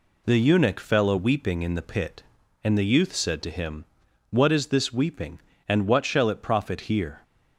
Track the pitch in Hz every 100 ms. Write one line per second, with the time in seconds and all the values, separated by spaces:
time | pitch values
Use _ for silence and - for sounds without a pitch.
0 | _ _ - 120 123 180 123 - - 107
1 | 101 98 104 143 101 87 85 85 - -
2 | - - - _ _ _ 110 104 98 135
3 | 180 - - 80 82 76 82 78 - _
4 | _ _ _ 113 147 156 135 135 - 120
5 | 160 - 76 - _ _ - 104 98 127
6 | - 151 113 101 - 110 - 90 - 107
7 | 80 - _ _ _